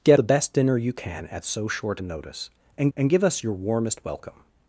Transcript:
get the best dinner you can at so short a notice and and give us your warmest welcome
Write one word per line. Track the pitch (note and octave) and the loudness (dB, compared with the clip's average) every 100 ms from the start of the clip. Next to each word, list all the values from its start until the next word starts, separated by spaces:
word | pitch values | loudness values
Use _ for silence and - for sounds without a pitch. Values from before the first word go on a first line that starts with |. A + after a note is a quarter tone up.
get | - | 8
the | C#3+ | 6
best | A2 C#3 - | 6 2 2
dinner | - C3 B2 | 2 2 2
you | A#2+ | -2
can | B2 F#2+ D#2+ F2 | -6 -10 -10 -10
at | F2+ | -10
so | - A2 G#2+ | -8 -6 -6
short | - G#2+ F#2+ | -4 -4 -4
a | |
notice | F2+ D#2+ D2 - - _ _ - | -6 -8 -10 -14 -16 _ _ -2
and | C#3+ | -2
and | C#3 C3+ | 2 2
give | F3+ | 4
us | F#3+ - | 2 0
your | A#2 | -4
warmest | F#2+ G2 A2+ A2+ - | -4 -2 0 -2 -4
welcome | - C#2+ - - _ _ | -8 -10 -12 -18 _ _